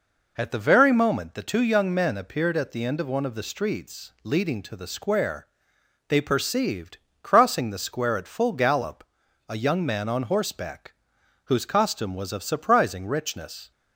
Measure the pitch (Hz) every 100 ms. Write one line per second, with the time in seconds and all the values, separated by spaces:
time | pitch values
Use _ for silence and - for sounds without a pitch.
0 | _ _ _ - 120 113 107 202 277 240
1 | 226 139 82 - - 220 240 214 190 180
2 | 175 101 92 151 170 165 131 117 120 147
3 | 143 135 139 113 - - 208 117 76 -
4 | - _ 107 156 185 113 - 98 90 -
5 | - 208 113 73 _ _ _ _ _ _
6 | _ 147 147 139 - 254 240 98 - -
7 | _ _ - 208 247 - 117 101 - -
8 | 120 107 87 - 240 131 127 143 120 -
9 | - _ _ _ - 113 127 180 160 107
10 | 104 123 113 202 202 - 85 69 - _
11 | _ _ _ _ _ 120 - 202 214 -
12 | 101 92 98 101 - 151 - 240 123 92
13 | 95 147 - 92 78 - - _ _